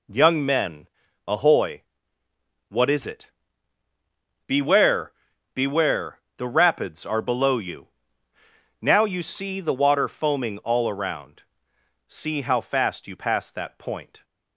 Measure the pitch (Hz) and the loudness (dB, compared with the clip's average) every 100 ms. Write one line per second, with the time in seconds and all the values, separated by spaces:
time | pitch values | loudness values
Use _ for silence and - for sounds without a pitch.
0 | - 104 160 165 139 131 95 76 76 _ | -6 4 4 4 0 0 0 -6 -20 _
1 | _ _ - 104 151 143 92 73 _ _ | _ _ -6 2 4 4 2 -6 _ _
2 | _ _ _ _ _ _ _ 104 127 147 | _ _ _ _ _ _ _ 0 2 0
3 | 104 78 - _ _ _ _ _ _ _ | -2 -12 -20 _ _ _ _ _ _ _
4 | _ _ _ _ - 139 139 202 175 98 | _ _ _ _ -2 -2 4 4 4 2
5 | 80 _ _ _ _ - 139 151 151 110 | -4 _ _ _ _ -4 0 2 2 0
6 | 82 - _ - 123 139 175 - 98 78 | -4 -12 _ -10 -2 4 2 2 -8 -8
7 | 117 110 101 123 135 127 90 76 69 _ | -4 -2 0 0 2 0 -4 -10 -16 _
8 | _ _ _ _ _ _ _ _ 117 190 | _ _ _ _ _ _ _ _ 2 2
9 | 220 180 - - 196 190 160 131 143 143 | 2 -2 -6 -8 -6 -4 -4 2 2 2
10 | 127 - 151 143 120 101 113 120 117 98 | -2 -2 -2 -2 -4 -6 -2 -2 -2 -4
11 | 95 80 69 _ _ _ _ _ _ _ | -6 -6 -12 _ _ _ _ _ _ _
12 | _ - 156 151 123 123 - 135 123 - | _ -8 -4 -4 -2 -2 0 0 0 -4
13 | - 92 120 110 - - 87 _ - 95 | -14 -8 -2 -2 -2 -10 -10 _ -10 -8
14 | - - _ _ _ | -10 -20 _ _ _